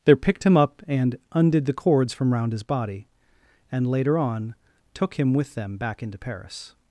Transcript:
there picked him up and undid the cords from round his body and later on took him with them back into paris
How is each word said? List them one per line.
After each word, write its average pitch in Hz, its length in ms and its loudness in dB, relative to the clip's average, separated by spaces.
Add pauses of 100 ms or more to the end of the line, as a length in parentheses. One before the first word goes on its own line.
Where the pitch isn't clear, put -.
there 147 100 8
picked - 300 -2
him 190 120 6
up 147 300 2
and 127 300 0 (160)
undid 160 320 2
the 139 80 0
cords 135 400 0
from 127 200 0
round 117 200 -2
his 107 100 -8
body 110 440 -6 (640)
and 127 160 -2
later 131 300 0
on 113 380 -4 (380)
took - 260 -4
him 131 140 2
with 139 200 -2
them 101 240 -8
back 110 240 -8
into 104 160 -12
paris 95 560 -14 (160)